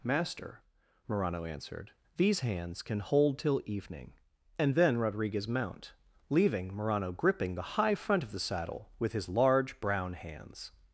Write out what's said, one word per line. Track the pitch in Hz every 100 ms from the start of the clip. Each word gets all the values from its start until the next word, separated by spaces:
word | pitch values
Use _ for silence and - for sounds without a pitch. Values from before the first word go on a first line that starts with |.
"Master," | 120 143 175 - - - _ _ _ _ -
Morano | 104 90 87
answered, | 82 71 - - 98 _ _ -
"these | 196 196
hands | 123 90 87 87
can | - 104
hold | 95 143 147 135
till | 151 139 -
evening." | 101 - 67 62 - _ _ _ -
And | 143
then | 135 175 117
Rodriguez | 113 104 107 101 110
mount, | 123 101 - - - _ _ _
leaving | 151 196 104 92
Morano | 101 107 104 92
gripping | 90 180 190 92
the | 87
high | 87 - 214 208
front | - 196
of | 117
the | 101
saddle | - 90 82 - - -
with | 113
his | 110 90
large | 98 131 131 131 -
brown | 104 101 92
hands. | 90 82 76 - - - - -